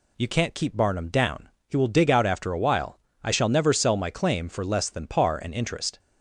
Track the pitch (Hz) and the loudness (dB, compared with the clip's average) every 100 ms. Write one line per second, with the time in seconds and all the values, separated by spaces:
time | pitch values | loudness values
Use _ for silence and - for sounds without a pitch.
0 | _ - 120 - 170 - 131 107 107 90 | _ -6 -2 0 -2 -2 -4 0 0 0
1 | 85 131 113 - - _ _ 139 127 127 | -2 0 0 -4 -16 _ _ -2 2 2
2 | 156 127 104 92 95 87 127 107 69 - | 4 4 4 0 -2 0 0 0 -2 -12
3 | _ _ - - 113 139 151 139 127 104 | _ _ -4 0 2 4 2 2 2 2
4 | 87 - 185 98 85 - 95 104 - - | -2 -2 -2 -2 -4 -6 -2 -2 -2 -8
5 | 76 - 101 78 85 92 117 - - - | -4 0 2 0 -6 -6 -6 -6 -8 -10
6 | _ _ | _ _